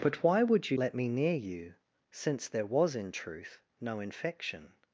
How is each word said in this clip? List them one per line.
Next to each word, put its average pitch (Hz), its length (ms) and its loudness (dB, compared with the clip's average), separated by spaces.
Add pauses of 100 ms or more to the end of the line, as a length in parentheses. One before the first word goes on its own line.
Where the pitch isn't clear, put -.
"But - 220 0
why 180 180 6
would 233 300 4
you 131 80 2
let 123 160 0
me 123 140 0
near 143 260 2
you, 90 400 -6 (340)
since - 380 -4
there 110 180 -2
was 139 300 2
in 101 160 -4
truth - 500 -10 (200)
no 113 180 -4
infection?" 101 760 -8 (180)